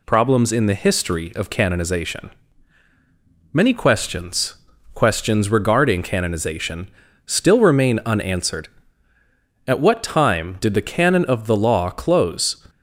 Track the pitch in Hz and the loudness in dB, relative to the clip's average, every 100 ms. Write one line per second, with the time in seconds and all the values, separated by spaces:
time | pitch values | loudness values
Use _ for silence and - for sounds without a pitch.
0 | - 113 120 131 117 113 107 98 196 196 | 2 2 4 2 2 2 0 2 0 0
1 | - 85 85 - - - 98 87 85 90 | -2 -4 -4 -8 -6 -2 0 0 -2 -4
2 | 80 - - - _ _ _ _ _ _ | -4 -10 -14 -20 _ _ _ _ _ _
3 | _ _ _ _ _ 147 240 240 147 107 | _ _ _ _ _ 0 0 2 2 2
4 | - - 87 - - - _ _ - - | -2 -8 -6 -6 -6 -8 _ _ -20 0
5 | 117 - - 107 101 110 101 117 143 90 | 0 2 0 0 2 0 2 2 2 0
6 | - 95 87 82 82 78 - 85 95 - | -2 -4 -4 -4 -6 -8 -10 -10 -14 -18
7 | _ _ - - 156 233 208 139 131 113 | _ _ -8 0 2 4 4 4 2 0
8 | 117 107 92 92 - 80 - _ _ _ | -2 -2 -2 -4 -4 -8 -12 _ _ _
9 | _ _ _ _ _ _ - 123 165 233 | _ _ _ _ _ _ -4 2 2 2
10 | - 165 139 85 85 95 110 101 - - | -2 0 2 0 -4 -2 0 0 -2 0
11 | 175 185 170 120 110 107 113 104 87 - | 2 2 2 -2 0 0 2 2 0 -4
12 | - 175 90 - - - - _ | 0 2 2 -2 -6 -6 -16 _